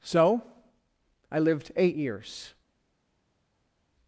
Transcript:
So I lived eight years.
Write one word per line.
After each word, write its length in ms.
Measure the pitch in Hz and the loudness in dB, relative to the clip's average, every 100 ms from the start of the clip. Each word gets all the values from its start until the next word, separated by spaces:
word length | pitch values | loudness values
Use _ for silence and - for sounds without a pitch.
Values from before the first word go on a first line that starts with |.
So 400 | - 170 165 233 - - _ _ _ _ _ _ _ | 0 4 4 2 -4 -20 _ _ _ _ _ _ _
I 100 | 151 | 0
lived 320 | 160 151 - - | 0 0 -4 0
eight 200 | 180 | 0
years. 600 | 151 139 101 - - - _ _ _ _ _ _ _ _ _ _ _ _ _ _ _ | 0 -6 -8 -14 -18 -20 _ _ _ _ _ _ _ _ _ _ _ _ _ _ _